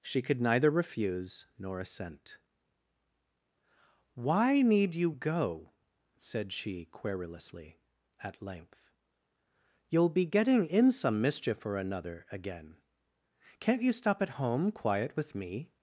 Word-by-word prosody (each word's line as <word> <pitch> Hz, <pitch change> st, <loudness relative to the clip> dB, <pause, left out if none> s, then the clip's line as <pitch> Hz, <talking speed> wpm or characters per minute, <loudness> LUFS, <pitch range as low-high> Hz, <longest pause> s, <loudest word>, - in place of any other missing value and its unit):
She 130 Hz, -, -1 dB
could 130 Hz, 0 st, -1 dB
neither 120 Hz, +5 st, +5 dB
refuse 105 Hz, -, -3 dB
nor 95 Hz, -1 st, -8 dB
assent. 90 Hz, -4 st, -10 dB, 1.8 s
"Why 215 Hz, -, +3 dB
need 205 Hz, -7 st, +5 dB
you 170 Hz, 0 st, +1 dB
go?" 155 Hz, -, -3 dB, 0.5 s
said 105 Hz, -4 st, -5 dB
she 90 Hz, -4 st, -6 dB
querulously, 85 Hz, -3 st, -9 dB, 0.4 s
at -, -, -11 dB
length. 90 Hz, -4 st, -15 dB, 1.0 s
"You'll 170 Hz, +1 st, +5 dB
be 185 Hz, +2 st, +2 dB
getting 215 Hz, +3 st, +4 dB
in 225 Hz, +10 st, +6 dB
some 115 Hz, -, 0 dB
mischief 135 Hz, -5 st, -1 dB
or 100 Hz, -2 st, -3 dB
another 90 Hz, -3 st, -7 dB
again. 90 Hz, -5 st, -11 dB, 0.8 s
Can't 235 Hz, +2 st, +1 dB
you 255 Hz, -1 st, +4 dB
stop 210 Hz, -4 st, 0 dB
at 190 Hz, -, -5 dB
home 130 Hz, -, +1 dB
quiet 115 Hz, -, -2 dB
with 150 Hz, -2 st, -5 dB
me?" 100 Hz, -, -8 dB
120 Hz, 120 wpm, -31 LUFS, -, 1.8 s, in